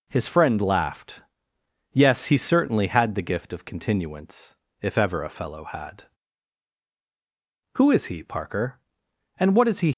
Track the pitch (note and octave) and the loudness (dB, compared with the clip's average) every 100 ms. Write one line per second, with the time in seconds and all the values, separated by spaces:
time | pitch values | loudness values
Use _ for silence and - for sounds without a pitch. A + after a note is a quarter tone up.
0 | _ C3 - F3 D#3 G#2+ G2 F#2 D2+ - | _ -2 0 2 4 2 2 0 -2 -8
1 | - - _ _ _ _ _ _ _ C3 | -20 -20 _ _ _ _ _ _ _ 4
2 | C#3 B2 - C#3 - E3+ D#3 G#2+ F#2+ A#2+ | 4 4 0 0 4 2 2 -2 2 0
3 | A2+ G2 E2+ F2 - E2+ - F#2 - G2+ | 0 -4 -4 -6 -6 -12 -10 -8 -2 -2
4 | E2 D2+ D#2 - - _ _ _ G2+ - | -2 -10 -14 -18 -20 _ _ _ -2 0
5 | G2+ F2+ D2+ - D#2+ D2+ D#2 D#2+ D2+ - | 0 -2 -6 -8 -10 -10 -12 -12 -12 -16
6 | _ _ _ _ _ _ _ _ _ _ | _ _ _ _ _ _ _ _ _ _
7 | _ _ _ _ _ _ _ - C#4+ C4+ | _ _ _ _ _ _ _ 2 4 4
8 | - E2+ - - D#2 G2 B2+ - _ _ | 0 -10 -8 -8 -6 -4 -4 -8 _ _
9 | _ _ _ _ F#3+ G3 A#3 G3 E3 | _ _ _ _ 2 4 2 2 0